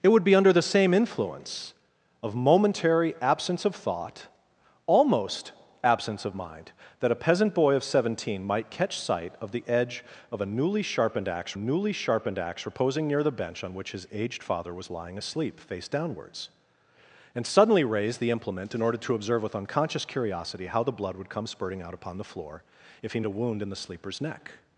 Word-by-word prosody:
It 190 - +9
would 225 +2 +8
be 195 0 +8
under 195 0 +9
the 175 -2 +6
same 185 0 +5
influence 230 +4 -1 0.5
of 110 -3 -5
momentary 165 - +4
absence 180 +1 +1
of 205 - +2
thought, - - -6 0.6
almost - - +4 0.3
absence 115 -3 +2
of 105 - -4
mind, 85 -4 -12 0.3
that 125 - +3
a 120 - -1
peasant 185 +6 +4
boy 150 -5 +5
of 135 - 0
seventeen 115 -7 0
might 100 +3 -2
catch 185 +2 -2
sight 90 - -3
of 110 -3 -10
the 120 - -5
edge 120 +1 0 0.3
of 115 -3 -6
a - - 0
newly 145 - 0
sharpened 110 - 0
axe 85 +1 -5
newly 150 - -1
sharpened 110 - -1
axe 85 0 -6
reposing 135 +4 -1
near 145 +1 +2
the 150 - +3
bench 125 - -7
on 95 -1 -10
which 95 - -8
his 95 -2 -10
aged 115 +3 -5
father 85 +1 -4
was 90 +1 -12
lying 85 +3 -10
asleep, - - -4
face - - -10
downwards, - - -6 0.9
and 120 -1 -4
suddenly 200 -5 +7
raise 110 +1 -1
the 120 0 0
implement 105 -3 -5
in 120 - -3
order 115 +1 +1
to 120 +2 -2
observe 115 +1 -1
with 110 - -5
unconscious 145 +10 -1
curiosity 95 -6 -5
how 115 +3 0
the 135 - -2
blood 100 -4 -6
would 95 -1 -13
come 105 +1 -6
spurting 95 -4 -7
out 85 +1 -11
upon 90 +1 -12
the 105 - -8
floor - - -13 0.4
if - - -8
he 115 - -2
a 105 - -2
wound 110 0 -3
in 100 - -5
the 95 - -9
sleeper's 90 0 -9
neck. - - -9
115 Hz, 195 wpm, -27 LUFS, 100-155 Hz, 0.9 s, It